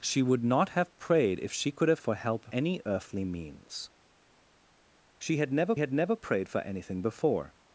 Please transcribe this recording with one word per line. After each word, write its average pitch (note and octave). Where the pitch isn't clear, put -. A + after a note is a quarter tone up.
She -
would B2+
not B2+
have -
prayed B2
if -
she -
could D#3+
have D#3+
for A2
help A2+
any D3+
earthly G2
means. E2+
She D#3+
had C#3+
never F3
had C#3
never E3
prayed G2
for -
anything F#2
before. G#2+